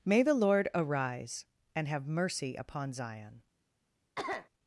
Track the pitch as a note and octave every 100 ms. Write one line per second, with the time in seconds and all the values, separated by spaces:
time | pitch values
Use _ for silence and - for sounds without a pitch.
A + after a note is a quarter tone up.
0 | F#3 G#3+ C4 C#4 G3+ G3+ G3 F3 D3 C#3+
1 | C3 B2 A#2+ - - _ _ D#3+ D3 D3+
2 | C3+ D#3+ F3+ - C3+ A#2+ A2 D3 C#3 B2+
3 | A#2+ A2 G#2+ A2+ _ _ _ _ _ _
4 | _ - F4+ - - _